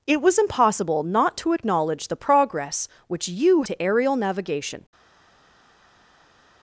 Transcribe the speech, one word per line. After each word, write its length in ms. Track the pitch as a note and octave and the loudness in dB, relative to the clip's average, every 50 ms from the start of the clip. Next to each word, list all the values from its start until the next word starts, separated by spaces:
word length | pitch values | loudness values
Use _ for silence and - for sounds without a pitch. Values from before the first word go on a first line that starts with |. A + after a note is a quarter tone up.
| _ | _
It 140 | - D4 D4+ | 0 0 4
was 180 | B3+ F4+ F4 A4 | 4 2 4 4
impossible 640 | A4 G4 - - A#3+ A3 G#3 - G3 E3 D#3 D3+ D3+ | 0 0 2 2 2 2 2 0 -2 -2 -2 -2 -2
not 340 | E3+ F#3+ A3+ C#4 - - | 0 0 2 2 0 -2
to 160 | - - E4 | -4 -4 -2
acknowledge 560 | E4 E4 - G#3+ F#3 E3 D#3 D#3+ D#3 D3 - | -2 -2 -2 -2 0 0 0 -2 -4 -6 -6
the 80 | - E3 | -10 -10
progress 720 | - - - C#4+ C#4+ C#4 C#4 - D3+ C#3+ D3 - - - - _ _ _ | -6 0 2 4 4 4 2 -2 -8 -8 -6 -8 -10 -10 -10 _ _ _
which 200 | _ F3+ E3 - | _ -8 -6 -6
you 360 | - F3 G3 C#4+ F4+ F#4 E4 B3+ | -8 -4 0 4 4 4 4 2
to 160 | F3+ D3+ _ | -2 -4 _
aerial 360 | E3 F#3 G#3 A#3 B3+ C4+ C#4 | -2 0 2 2 2 0 0
navigation. 720 | B3+ G#3 F#3+ F#3 G3 F#3 - D3+ D3 C#3+ - - - - _ _ _ _ _ _ _ _ _ _ _ _ _ _ _ _ _ _ _ _ _ _ _ _ _ _ _ _ _ _ _ _ _ _ _ _ _ _ | 0 -2 -2 -4 -4 -4 -4 -6 -6 -6 -8 -12 -12 -16 _ _ _ _ _ _ _ _ _ _ _ _ _ _ _ _ _ _ _ _ _ _ _ _ _ _ _ _ _ _ _ _ _ _ _ _ _ _